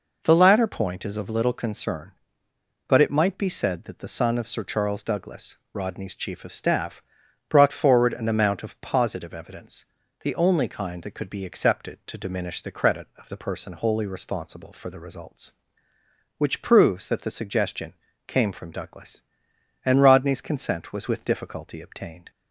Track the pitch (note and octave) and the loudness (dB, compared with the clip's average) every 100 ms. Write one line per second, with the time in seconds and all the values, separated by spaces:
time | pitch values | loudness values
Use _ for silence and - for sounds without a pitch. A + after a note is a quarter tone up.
0 | _ _ - E3 F#3 G#3+ A3+ - F#2 F#2+ | _ _ 4 6 8 6 2 0 -2 -2
1 | G#2 G#2 G#2 A2 A#2+ A#2+ A2+ G#2 - D#2+ | -6 -6 -4 0 0 -2 -4 -2 -4 -4
2 | F2 _ _ _ _ _ _ _ _ C3+ | -8 _ _ _ _ _ _ _ _ 4
3 | - C#3+ F#3 - F#2+ - G#2 F2 - F#2+ | 4 4 0 0 -2 0 0 -4 -10 -12
4 | G2+ - A#2+ A#2+ A2+ - G2+ G#2+ G#2 G#2 | -4 0 2 0 -2 -6 -4 -2 -2 -2
5 | - G#2 - - - - _ G#2+ F#2 F#2 | -4 -4 -6 -12 -12 -14 _ -6 -6 -6
6 | F#2+ - - F2+ F2+ - - C#3 E2+ - | -8 -6 -6 -8 -8 -4 -2 -2 -4 -12
7 | _ _ _ _ _ D3 C#3+ - D3 B2 | _ _ _ _ _ 6 6 4 4 6
8 | A#2+ - A2+ A2 G#2+ G2+ G#2+ - - C3 | 4 0 0 2 2 0 -6 -12 -2 0
9 | A#2 F#2 E2+ E2+ E2 F#2 D2 - - _ | 0 -4 -8 -12 -12 -16 -12 -12 -12 _
10 | _ _ C#3+ - F3+ F3 A#2 - F#2 F2 | _ _ -6 0 2 2 0 -2 -6 -6
11 | G2+ - F#2+ G2+ F#2+ - A#2+ - - - | -10 -10 -8 -6 -6 0 2 0 -6 -14
12 | - - F#2+ F#2 F2+ - G2 - A#2+ E2 | -14 -10 -6 -4 -6 -6 -10 0 0 0
13 | E2 - - G2 - F#2 - F2 A2+ A2 | -8 -20 -14 -8 -6 -6 -8 -2 -2 0
14 | G#2 F#2+ - F#2 E2 F2 E2+ - F2+ F2 | -4 -6 -6 -6 -6 -14 -16 -12 -12 -12
15 | E2+ E2+ E2 - - _ _ _ _ _ | -12 -12 -12 -10 -10 _ _ _ _ _
16 | _ _ _ _ D3 - - A#3 C#3 F2+ | _ _ _ _ -2 -2 4 6 6 2
17 | - A#2 A2+ - G2+ A2+ G2+ - D#2+ _ | -4 -4 -2 -4 -2 0 0 -4 -10 _
18 | _ _ - C3+ G#2+ - E2+ F2+ D#2+ - | _ _ -4 0 0 -2 -10 -10 -10 -14
19 | - - _ _ _ _ _ _ C3 C3 | -16 -18 _ _ _ _ _ _ 2 6
20 | C#3 C3 C#3 C3+ - D3 - F2 - G2+ | 8 8 4 -2 -4 -2 -2 -2 -6 -8
21 | - A2 - A2 - F2 D#2+ D#2+ F2 - | -4 -4 -2 -2 -4 -10 -10 -14 -12 -12
22 | F2 E2 E2+ _ _ | -12 -12 -20 _ _